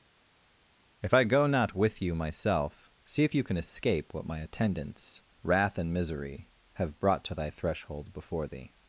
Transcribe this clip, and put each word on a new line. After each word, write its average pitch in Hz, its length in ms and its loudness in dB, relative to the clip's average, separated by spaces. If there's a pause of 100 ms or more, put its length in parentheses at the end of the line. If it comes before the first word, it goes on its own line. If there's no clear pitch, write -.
(1000)
If 101 120 2
I 127 100 8
go 135 220 4
not 131 280 2
with 104 280 2
you 87 120 0
myself, 78 760 -2 (160)
see - 180 2
if 151 100 0
you 139 80 2
can 95 140 -2
escape 82 580 0
what - 120 -6
my 78 140 -4
attendants, - 840 -4 (200)
Wrath 95 360 2
and 85 160 -2
Misery, 73 560 -4 (240)
have 80 260 -4
brought 95 260 2
to - 80 -8
thy 78 160 -4
threshold 78 600 -6
before 80 360 -6
thee." 65 260 -14 (140)